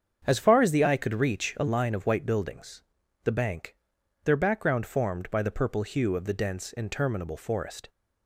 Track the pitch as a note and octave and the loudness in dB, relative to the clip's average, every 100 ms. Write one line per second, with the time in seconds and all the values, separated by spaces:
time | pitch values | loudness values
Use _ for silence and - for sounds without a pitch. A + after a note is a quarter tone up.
0 | _ _ - B2 - A#3+ A3+ D3+ C#3+ C#3 | _ _ 0 2 6 6 6 4 4 2
1 | B2 A2 C#3 G2 - - A2 A#2 B2 G#2 | 0 0 0 0 -6 -2 0 0 0 0
2 | A2 A2 - A2 D#2 - - - _ _ | 0 0 2 -2 -2 -8 -18 -20 _ _
3 | _ _ B2+ A2+ A#2+ E2+ - _ _ _ | _ _ -2 0 -2 -4 -12 _ _ _
4 | _ _ - D3 F#3 G#3+ E3 B2 A2 C3+ | _ _ 0 2 2 0 0 0 -2 -2
5 | A2+ F2+ F#2 G#2+ G#2 - B2+ G#2+ G#2 C#3+ | -2 -4 -2 -2 -2 -2 -2 -2 -2 0
6 | A2+ F2+ F#2+ G2 G2+ F#2 - - G#2+ - | 2 0 -2 -2 -2 -4 -8 -8 -6 -2
7 | C#3 G#2 E2 D#2 - G#2+ - - - _ | -2 -2 -6 -8 -2 -2 -2 -10 -18 _
8 | _ _ | _ _